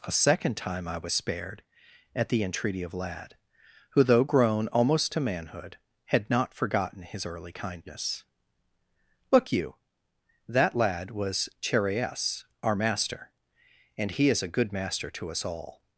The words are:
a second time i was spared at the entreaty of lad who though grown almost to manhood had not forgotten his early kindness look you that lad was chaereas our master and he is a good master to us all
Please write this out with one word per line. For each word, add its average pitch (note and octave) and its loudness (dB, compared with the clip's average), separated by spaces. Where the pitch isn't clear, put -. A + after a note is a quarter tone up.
a - -6
second - 2
time F2+ -6
i E2+ -4
was E2 -6
spared F2+ -6
at A#2 0
the A2+ 2
entreaty F#2 -2
of F2 -8
lad F2+ -8
who C#3 6
though A#2+ 8
grown A2+ 4
almost C3 2
to - -2
manhood F2 -6
had A2 2
not B2 0
forgotten G2 -2
his F#2 -10
early E2+ -8
kindness - -8
look B3+ 6
you E2 -2
that C#3 2
lad G2 0
was G2+ -4
chaereas - -2
our A2 2
master - -2
and G#2 -2
he C#3 4
is A#2+ 2
a F#2+ -6
good G#2+ 0
master F#2+ -6
to E2+ -8
us - -6
all D#2+ -8